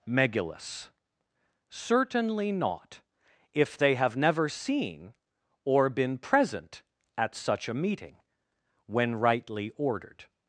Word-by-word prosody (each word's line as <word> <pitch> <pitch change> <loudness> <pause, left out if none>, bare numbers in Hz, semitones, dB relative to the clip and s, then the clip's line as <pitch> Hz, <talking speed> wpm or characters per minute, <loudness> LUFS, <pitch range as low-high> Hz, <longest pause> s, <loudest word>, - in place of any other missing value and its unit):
MEGILLUS: 120 -8 -1 0.8
Certainly 230 -4 +1
not, 190 -3 -4 0.5
if 150 -1 +2
they 140 -1 +6
have 130 -2 +1
never 160 +2 +3
seen 150 - -4 0.5
or 135 0 +4
been 130 0 -1
present 270 - +1 0.4
at - - -1
such - - -2
a - - -4
meeting 200 0 -4 0.7
when 120 +2 0
rightly 110 -2 0
ordered. 145 -2 -4
135 Hz, 105 wpm, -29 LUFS, 120-200 Hz, 0.8 s, they